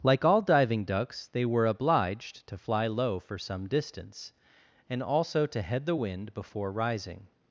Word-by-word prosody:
Like 130 +2 +5
all 205 +6 +7
diving 135 - +4
ducks 100 +5 -4
they 125 0 -1
were 115 -1 +3
obliged 110 - 0
to 100 - -11
fly 110 +3 -1
low 115 -4 -1
for 100 +1 -10
some 95 0 -7
distance, 145 +5 -5 0.6
and 125 +1 -4
also 155 +2 +1
to 115 -6 -4
head 125 +7 -4
the 175 -1 +1
wind 105 - -5
before 100 -2 -6
rising. 100 -4 -4
115 Hz, 170 wpm, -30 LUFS, 100-135 Hz, 0.6 s, all